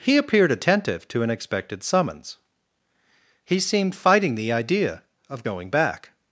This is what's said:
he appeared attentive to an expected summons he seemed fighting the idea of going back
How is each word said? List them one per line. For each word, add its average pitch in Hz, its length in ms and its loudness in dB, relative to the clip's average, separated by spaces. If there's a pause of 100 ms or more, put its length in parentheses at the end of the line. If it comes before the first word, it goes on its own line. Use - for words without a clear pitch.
he 269 160 2
appeared 214 340 4
attentive 170 580 0
to 117 120 -2
an 117 80 0
expected 101 540 -6
summons 135 540 -2 (1080)
he 185 140 0
seemed 190 340 0
fighting 185 440 2
the 110 160 -2
idea 117 520 -2 (240)
of 131 160 -14
going 95 300 -6
back 143 400 -2 (200)